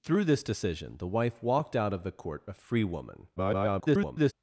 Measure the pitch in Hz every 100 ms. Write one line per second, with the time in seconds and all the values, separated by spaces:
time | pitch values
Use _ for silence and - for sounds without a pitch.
0 | - 180 180 143 - 107 98 80 65 57
1 | 90 110 117 - 117 135 151 123 104 98
2 | 92 - 87 76 - 90 - 117 101 82
3 | 58 50 - - 95 - 104 98 156 151
4 | 151 147 143 -